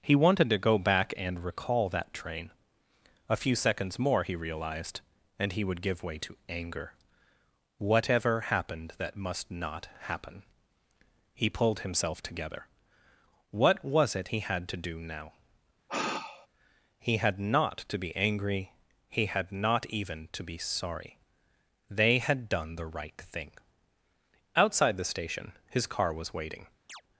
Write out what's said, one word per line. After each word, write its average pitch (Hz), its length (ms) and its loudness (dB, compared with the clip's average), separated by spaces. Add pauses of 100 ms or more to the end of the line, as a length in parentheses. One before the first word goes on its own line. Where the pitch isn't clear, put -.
He 143 140 6
wanted 160 340 6
to 107 80 6
go 110 200 6
back 95 380 4
and 90 280 -4
recall 104 460 0
that 90 240 -4
train. 85 380 -8 (800)
A 110 80 4
few 127 180 2
seconds 101 440 0
more, 123 240 2
he 92 120 -2
realized, 80 680 -6 (360)
and 98 160 -2
he 107 100 -2
would 90 180 -2
give 95 220 -2
way 82 160 -6
to - 180 -12 (120)
anger. 85 440 -8 (840)
Whatever 113 640 2
happened 82 560 -4
that - 180 -6
must 101 360 -6
not 85 360 -6 (140)
happen. - 420 -8 (920)
He 113 160 2
pulled 110 320 2
himself 87 400 -2
together. 80 460 -8 (840)
What 131 320 4
was 139 320 2
it 92 140 -4
he 110 140 -2
had 90 280 -2
to 95 80 -6
do 85 220 -6
now? 78 340 -10 (1700)
He 117 180 2
had 101 220 2
not 113 500 0
to 104 80 -4
be 90 180 -6
angry, 101 560 0 (380)
he 113 160 0
had 95 260 -4
not 110 360 0
even 90 460 -6
to - 100 -10
be 85 140 -8
sorry. - 640 -8 (680)
They 110 300 6
had 127 300 0
done 80 260 0
the 82 100 -4
right 78 320 -8
thing. 76 340 -10 (1040)
Outside 160 420 4
the 90 80 -2
station - 480 -6 (160)
his - 180 0
car 85 260 0
was 80 200 -6
waiting. 78 340 -8 (520)